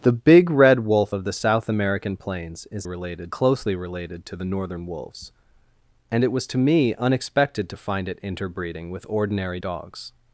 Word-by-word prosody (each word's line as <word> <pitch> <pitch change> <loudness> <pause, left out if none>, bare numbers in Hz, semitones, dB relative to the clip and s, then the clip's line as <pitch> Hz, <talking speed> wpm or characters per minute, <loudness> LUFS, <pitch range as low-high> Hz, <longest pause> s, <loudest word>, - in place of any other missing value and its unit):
The 125 - +6
big 160 +9 +8
red 135 -4 +7
wolf 105 -2 +1
of 100 -2 -5
the 100 - -4
South 110 0 +1
American 100 -2 -2
plains 85 -4 -10
is 105 -4 -9
related 90 -1 -10
closely 130 -6 0
related 90 -1 -10
to - - -11
the 95 - -10
northern 95 -2 -6
wolves; 85 -1 -12 0.8
and 115 +1 +1
it 130 - +2
was 130 -1 -2
to 130 - -4
me 135 -3 +3
unexpected 130 -3 0
to - - -11
find 95 -2 -5
it - - -10
interbreeding 85 -3 -8
with 95 - -11
ordinary 100 -4 -3
dogs. 90 -9 -10
100 Hz, 175 wpm, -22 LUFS, 90-120 Hz, 0.8 s, big